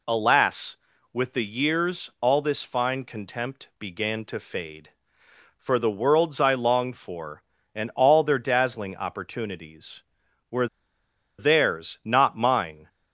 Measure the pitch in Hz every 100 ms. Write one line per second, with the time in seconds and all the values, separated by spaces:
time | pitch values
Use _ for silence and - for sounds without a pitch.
0 | - 113 110 139 104 - - - _ _
1 | _ 120 127 131 104 113 147 165 175 175
2 | - _ 120 143 147 139 - 127 123 131
3 | 127 110 98 120 123 135 - _ 104 90
4 | 107 110 107 110 - 95 80 78 76 _
5 | _ _ _ _ _ _ - 127 113 98
6 | 127 156 165 143 135 131 120 123 123 120
7 | - 85 78 76 _ _ _ 107 110 -
8 | 135 156 147 135 127 123 131 120 98 90
9 | 95 101 92 120 110 87 78 80 - -
10 | _ _ _ _ _ 120 123 _ _ _
11 | _ _ _ - 139 160 120 82 82 -
12 | 113 127 135 110 123 123 85 76 - _
13 | _